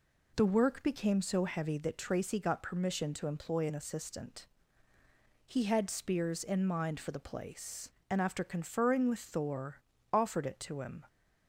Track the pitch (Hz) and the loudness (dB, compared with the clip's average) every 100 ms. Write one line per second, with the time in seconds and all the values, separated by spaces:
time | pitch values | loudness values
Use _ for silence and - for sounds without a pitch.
0 | _ _ _ - 208 208 262 - 294 277 | _ _ _ 2 6 6 4 4 -2 0
1 | 208 196 185 185 185 - 156 151 160 - | 2 2 2 0 2 0 -2 0 -2 -4
2 | - 180 196 214 175 156 - 175 185 - | 0 0 2 0 0 -2 -2 -2 0 0
3 | 151 147 151 151 - 165 156 147 - 160 | -2 -2 -4 -4 -2 0 0 -2 -6 -8
4 | - - - - - _ _ _ _ _ | -6 -10 -12 -14 -20 _ _ _ _ _
5 | _ _ _ _ _ 269 208 220 196 - | _ _ _ _ _ -2 4 2 2 -4
6 | - 180 170 165 - 190 190 170 160 156 | 0 0 0 -2 -2 0 2 2 0 -2
7 | - 147 - - - - - - - _ | -6 -8 -8 -8 -8 -12 -12 -12 -14 _
8 | _ 190 185 - 165 170 165 - 240 262 | _ 0 0 -2 -4 -4 -4 2 4 4
9 | 247 233 - 165 147 135 135 - _ _ | 2 0 -2 -2 -2 -4 -8 -12 _ _
10 | _ 160 - 170 143 - - 147 131 165 | _ 2 4 0 -2 -8 -8 -6 -6 -10
11 | - _ _ _ | -16 _ _ _